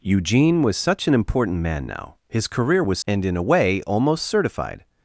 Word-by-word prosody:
Eugene 120 - +3
was - - +1
such 175 +2 -1
an 150 - +4
important 115 -5 0
man 80 -5 -4
now. - - -12
His 110 -2 -3
career 160 +10 +1
was 95 -2 -1
and 100 -2 -1
in 90 -2 -2
a 85 - -2
way 95 +2 +2
almost 135 +11 0
certified. 210 -2 -3
110 Hz, 190 wpm, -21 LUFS, 95-150 Hz, -, an